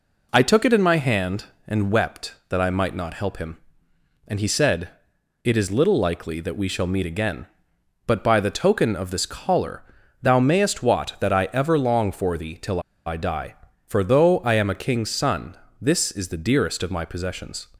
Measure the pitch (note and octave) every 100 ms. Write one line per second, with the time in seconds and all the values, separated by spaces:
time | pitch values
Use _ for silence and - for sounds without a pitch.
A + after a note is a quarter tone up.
0 | _ _ _ B2 C3 A3 B3+ A3+ F#3 E3
1 | C3+ G#2 F#2 G2+ - _ - G#2+ G2 A2
2 | E2 - - - _ F#2 F#2 F#2 F#2+ F2+
3 | E2+ - G2 - E2 E2 _ _ _ _
4 | _ _ - G#2 G#2 - C#3+ E2+ F2 _
5 | _ _ _ _ A#2+ A2 F#2 G#2 F3+ E3
6 | F2 F2 - E2 E2 E2 F#2+ - F2+ F#2+
7 | F2 E2+ G#2+ C#2 - _ _ _ _ _
8 | - A2 A2+ A2 G2+ - F#3 A3 B2 F2+
9 | F#2 F#2 - - - F3 F2 - - -
10 | _ _ B2+ B2+ C3 F3+ G2+ - A#2+ F2+
11 | C#2+ - G2+ F#2+ F#2+ B2+ D3 D#3+ A#2+ A#2
12 | G#2 - F#2+ E2 D#2+ D#2+ - F2 - _
13 | E2+ E2 E2+ D#2 C2 - - _ _ G#2
14 | F#2+ C3+ E3+ F3+ B2 A2 G2+ F#2 - A#2+
15 | A2 - C#3 E2+ B1 - - _ C3 F3
16 | - G2+ F#2 E2+ F2+ C3+ E2+ - F2+ F2+
17 | D#2+ F2+ F2+ - - - -